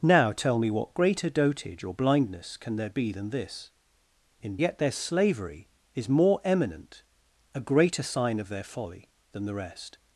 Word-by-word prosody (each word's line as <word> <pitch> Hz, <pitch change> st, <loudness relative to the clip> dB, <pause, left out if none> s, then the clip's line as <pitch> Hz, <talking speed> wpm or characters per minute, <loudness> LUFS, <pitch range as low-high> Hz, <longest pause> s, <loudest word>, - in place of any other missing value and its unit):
Now 160 Hz, -9 st, +7 dB
tell 125 Hz, +1 st, 0 dB
me 115 Hz, -1 st, +1 dB
what 110 Hz, +1 st, -3 dB
greater 180 Hz, -1 st, +2 dB
dotage 145 Hz, -, -1 dB
or 90 Hz, -1 st, -7 dB
blindness 130 Hz, -8 st, +1 dB
can 110 Hz, -2 st, -7 dB
there 110 Hz, -1 st, -4 dB
be 110 Hz, +1 st, -2 dB
than 100 Hz, +2 st, -8 dB
this -, -, -7 dB, 0.7 s
in 100 Hz, -2 st, -9 dB
yet 175 Hz, -, 0 dB
their 145 Hz, -3 st, +2 dB
slavery 115 Hz, -, -1 dB, 0.3 s
is 130 Hz, -2 st, -6 dB
more 170 Hz, +9 st, +5 dB
eminent, 170 Hz, -, -2 dB, 0.5 s
a 140 Hz, -, -5 dB
greater 145 Hz, +5 st, +3 dB
sign 120 Hz, -5 st, -1 dB
of 105 Hz, -, -8 dB
their 100 Hz, -1 st, -8 dB
folly -, -, -11 dB, 0.2 s
than 100 Hz, 0 st, -7 dB
the 105 Hz, -, -6 dB
rest. 95 Hz, -4 st, -10 dB
125 Hz, 170 wpm, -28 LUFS, 105-155 Hz, 0.7 s, Now